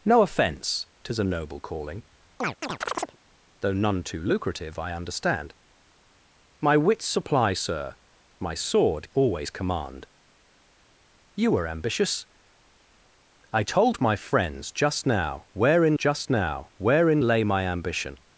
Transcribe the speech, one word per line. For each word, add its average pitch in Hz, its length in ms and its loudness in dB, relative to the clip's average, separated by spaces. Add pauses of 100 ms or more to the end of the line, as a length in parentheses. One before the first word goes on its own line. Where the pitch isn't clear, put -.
No 226 200 6
offence, - 640 -2 (160)
'tis 113 160 -4
a 104 40 2
noble 80 360 -2
calling, 78 440 -10 (1600)
though 98 120 0
none 98 300 0
too 80 200 -8
lucrative 85 560 -4
I 87 140 -6
understand." 85 600 -4 (1080)
"My 147 160 4
wits 170 280 2
supply, 123 500 0
sir, 73 420 -6 (460)
my 82 100 -6
sword 90 600 0
always 95 360 0
command." 76 560 -6 (1300)
"You 208 220 2
are 85 100 0
ambitious?" 82 600 -4 (1200)
"I 110 120 2
told 220 360 2
my 110 160 4
friends 80 540 -2
just - 380 -2
now 80 460 0
wherein 156 420 4
just 143 380 -2
now 80 460 0
wherein 151 420 4
lay 113 240 4
my 98 220 2
ambition." 85 520 -4 (200)